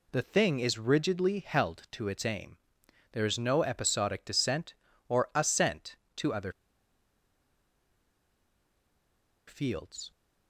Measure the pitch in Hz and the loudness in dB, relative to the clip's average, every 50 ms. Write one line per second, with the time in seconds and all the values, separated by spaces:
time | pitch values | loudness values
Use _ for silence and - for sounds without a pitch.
0 | _ _ - 131 - - - - 220 190 143 127 120 120 117 113 110 120 139 156 | _ _ -4 -4 -4 2 2 4 4 4 2 2 0 0 -2 0 2 4 4 4
1 | 156 190 185 175 185 190 202 196 - - - 147 110 82 85 - - _ - - | 4 0 0 2 0 0 0 -2 -6 0 2 2 2 2 -2 -12 -16 _ -10 -6
2 | 113 98 98 - - 113 107 90 82 80 82 _ _ _ _ _ _ _ _ _ | -6 -6 -4 -2 -4 -4 -4 -4 -8 -14 -20 _ _ _ _ _ _ _ _ _
3 | _ _ - 113 107 107 104 117 120 123 131 156 160 135 120 - 110 - - 117 | _ _ -2 0 0 0 0 0 0 2 2 2 2 0 -2 -2 -2 -2 0 0
4 | 101 101 98 - _ - 101 - - 127 131 160 170 - - _ _ _ _ _ | 0 0 -2 -6 _ -2 0 0 2 2 0 -2 -4 -8 -18 _ _ _ _ _
5 | _ _ 120 123 123 - _ 151 151 - - - 180 139 78 78 _ - - _ | _ _ 2 2 2 2 _ 0 2 2 2 2 2 2 0 -6 _ -18 -18 _
6 | _ _ _ - - 151 113 104 98 95 - _ _ _ _ _ _ _ _ _ | _ _ _ -4 -2 -2 -2 -2 -6 -6 -10 _ _ _ _ _ _ _ _ _
7 | _ _ _ _ _ _ _ _ _ _ _ _ _ _ _ _ _ _ _ _ | _ _ _ _ _ _ _ _ _ _ _ _ _ _ _ _ _ _ _ _
8 | _ _ _ _ _ _ _ _ _ _ _ _ _ _ _ _ _ _ _ _ | _ _ _ _ _ _ _ _ _ _ _ _ _ _ _ _ _ _ _ _
9 | _ _ _ _ _ _ _ _ _ - - - 147 127 101 - - - - - | _ _ _ _ _ _ _ _ _ -20 -8 -4 -2 -2 -2 -4 -6 -10 -14 -14
10 | - - _ _ _ _ _ _ _ | -14 -14 _ _ _ _ _ _ _